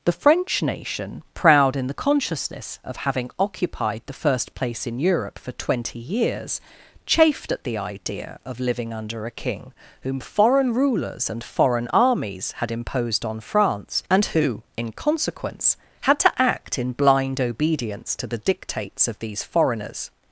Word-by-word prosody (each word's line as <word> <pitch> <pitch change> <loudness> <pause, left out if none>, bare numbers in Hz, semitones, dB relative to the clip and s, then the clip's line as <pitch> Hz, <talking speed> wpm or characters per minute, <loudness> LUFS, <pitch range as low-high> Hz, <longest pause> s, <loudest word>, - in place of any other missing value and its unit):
The 175 - +4
French 315 - +3
nation, - - -4
proud 145 -5 +7
in 135 -2 -2
the 135 - -4
consciousness 275 - -1
of - - -9
having 125 -1 -2
occupied 190 - -2
the 140 - -11
first 135 -5 0
place 120 -3 -4
in 120 0 -4
Europe 175 +5 0
for 125 - -9
twenty 120 -1 -3
years, 200 - -2 0.5
chafed 320 -3 +4
at - - -3
the 120 -4 -3
idea 100 -2 -7
of 130 -2 -9
living 120 -2 -2
under 110 0 -6
a - - -7
king - - -6 0.3
whom 135 +1 -3
foreign 245 - +3
rulers 245 - 0
and 115 +2 -6
foreign 120 -1 +1
armies 110 - +2
had 120 -1 -4
imposed 120 -1 -2
on 110 -1 -5
France, 195 - +1
and 195 +2 +5
who, 140 -9 0
in 115 -1 -4
consequence, 300 - +1 0.2
had 285 +2 +5
to - - +7
act 255 - +1
in 125 0 -2
blind 135 0 +3
obedience 120 -3 -1
to - - -6
the - - -4
dictates - - 0
of - - -6
these 110 -3 -5
foreigners. - - -1
130 Hz, 155 wpm, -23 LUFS, 115-195 Hz, 0.5 s, proud